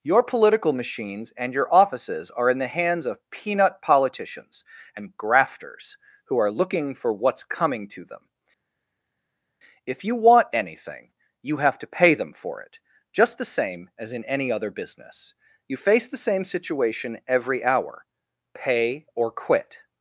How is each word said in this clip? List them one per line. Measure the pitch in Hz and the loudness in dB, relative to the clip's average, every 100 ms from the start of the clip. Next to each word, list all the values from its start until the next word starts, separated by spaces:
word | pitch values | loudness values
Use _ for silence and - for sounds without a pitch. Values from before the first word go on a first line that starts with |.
"Your | 139 208 | 4 2
political | - 240 214 220 165 | 2 4 4 4 2
machines | 127 120 - 104 101 110 - | 0 -4 -8 -8 -8 -12 -8
and | 123 | -6
your | 127 135 | -4 4
offices | 175 196 127 - 80 85 | 6 6 0 -6 -8 -6
are | - 123 | 0 0
in | 127 | 2
the | 127 | -2
hands | 165 175 175 | -2 -2 -2
of | 131 104 _ | -4 -8 _
peanut | - 214 202 190 - | -12 -4 2 2 2
politicians | - 143 135 - 92 - - - _ - - | 4 4 4 -2 -12 -14 -16 -20 _ -20 -20
and | - 101 | -16 -16
grafters | - 107 127 135 - 71 - - - _ _ | -8 4 4 4 -4 -20 -18 -20 -20 _ _
who | _ 127 | _ 0
are | 104 | 2
looking | 110 185 180 143 | 2 0 0 -4
for | 131 123 | -4 -4
what's | 101 127 - | 0 0 -2
coming | - - 160 120 101 | -12 -2 -2 -2 -8
to | - | -14
them. | 85 - _ _ _ _ _ _ _ _ _ _ _ _ _ _ _ _ - | -16 -20 _ _ _ _ _ _ _ _ _ _ _ _ _ _ _ _ -10
If | 127 | -8
you | 202 | -4
want | 240 226 240 - | 4 8 8 6
anything, | 117 92 80 - 65 58 _ _ _ | -2 -2 -10 -16 -16 _ _ _ _
you | 131 147 | -6 0
have | 143 - | 0 0
to | - | -14
pay | - 175 | 2 4
them | 127 87 | 4 -2
for | - 90 55 | -8 -12 -12
it, | - - _ _ _ | -16 -20 _ _ _
just | - 233 - | 2 2 0
the | 240 | -6
same | - 107 87 90 - | -2 -2 -4 -16 -14
as | 110 | -10
in | 120 | -10
any | 110 139 131 | -6 -4 -2
other | 107 104 | -2 -4
business. | 104 90 - - - - _ _ _ _ | -8 -12 -12 -14 -12 -14 _ _ _ _
You | 131 | -2
face | 196 233 240 | 2 2 2
the | 262 | -6
same | - 190 | -2 -2
situation | 185 175 - 147 117 110 123 113 - | -4 -8 -6 -2 -2 -2 -10 -10 -2
every | 127 120 127 | -2 0 -2
hour | 120 127 76 58 _ _ _ _ _ | 0 0 -2 -14 _ _ _ _ _
'Pay | - 139 120 117 143 _ | -8 -2 0 0 -4 _
or | - 117 | -4 -4
quit.'" | - - 147 - - _ _ | -4 0 0 0 -20 _ _